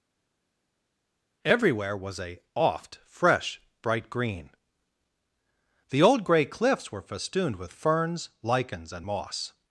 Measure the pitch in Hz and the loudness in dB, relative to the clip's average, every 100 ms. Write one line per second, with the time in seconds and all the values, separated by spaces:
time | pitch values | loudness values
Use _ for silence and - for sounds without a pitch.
0 | _ _ _ _ _ _ _ _ _ _ | _ _ _ _ _ _ _ _ _ _
1 | _ _ _ _ 151 240 220 110 98 101 | _ _ _ _ 2 4 4 2 -2 -4
2 | 98 95 87 87 _ - 160 78 - - | -6 -8 -10 -12 _ 2 2 2 -10 -20
3 | _ - 175 107 - - _ _ 117 113 | _ 2 4 4 -2 -12 _ _ -2 -2
4 | - 120 120 92 71 _ _ _ _ _ | -4 -4 -4 -6 -12 _ _ _ _ _
5 | _ _ _ _ _ _ _ _ _ 131 | _ _ _ _ _ _ _ _ _ 6
6 | 185 269 180 165 139 - 240 254 - 101 | 6 6 4 2 2 0 0 0 -4 -12
7 | - 98 - 185 175 92 87 - 160 160 | -10 -10 -4 -2 -2 -4 -10 -4 0 0
8 | 165 170 - _ 110 123 123 90 80 87 | -2 -6 -12 _ -2 0 -2 -10 -12 -12
9 | 92 101 - - - _ _ | -8 -8 -6 -10 -12 _ _